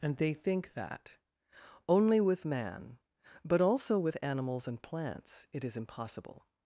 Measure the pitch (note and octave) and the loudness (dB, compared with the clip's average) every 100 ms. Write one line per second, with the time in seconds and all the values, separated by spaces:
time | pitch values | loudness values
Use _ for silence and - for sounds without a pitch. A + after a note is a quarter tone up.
0 | D3+ C3+ D#3 D3+ - F#3 F3 - F2 - | -2 0 -2 0 -2 -2 -4 -10 -8 -10
1 | - - _ _ _ - - - - F#3 | -14 -20 _ _ _ -20 -20 -12 4 6
2 | A3 A3 G3 F#3 D#3 C3+ G#2+ F#2+ - B2 | 6 6 4 2 -2 -2 -4 -8 -14 -18
3 | _ _ - - D#3 F3 F3+ C4 - G#3 | _ _ -20 -18 0 4 6 4 2 2
4 | E3 - C#3+ C3+ C3 B2+ - - - E3 | 2 -2 -2 -2 -2 -4 -4 -8 -8 -6
5 | D3+ D2+ - - - C#3+ B2 A2 A2 - | -6 -8 -12 -20 -12 -8 -6 -6 -10 -10
6 | - - - - _ _ | -10 -10 -14 -18 _ _